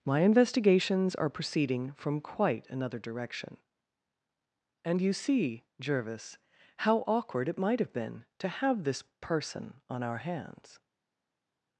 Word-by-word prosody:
My 140 +3 +2
investigations 195 -4 +6
are 155 - 0
proceeding 135 -3 -1
from 150 +1 -3
quite 175 - 0
another 130 -2 -4
direction; 115 +1 -8 1.3
and 170 +2 +1
you 190 +1 +3
see, 195 - 0
Jervis, 125 -6 -4 0.4
how 220 +1 +3
awkward 215 - 0
it 170 - -3
might 205 +6 +2
have 215 - -2
been 115 -1 -6
to 190 - -2
have 240 +3 0
this 135 -3 -2 0.2
person 155 -4 -4
on 125 -1 -6
our 120 -1 -3
hands. 170 0 -9
155 Hz, 125 wpm, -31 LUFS, 125-195 Hz, 1.3 s, investigations